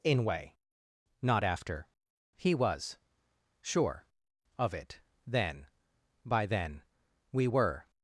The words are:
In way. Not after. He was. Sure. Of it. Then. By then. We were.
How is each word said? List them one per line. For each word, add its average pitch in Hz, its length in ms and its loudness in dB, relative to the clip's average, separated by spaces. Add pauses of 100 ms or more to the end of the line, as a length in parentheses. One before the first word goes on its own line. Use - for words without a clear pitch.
In 131 220 4
way. 80 300 -2 (640)
Not 117 220 2
after. 87 440 -2 (480)
He 180 200 0
was. 107 420 -2 (640)
Sure. 123 440 0 (520)
Of 117 160 0
it. - 260 -12 (280)
Then. 85 400 -2 (580)
By 113 220 0
then. 85 340 -2 (500)
We 127 160 2
were. 113 400 0 (180)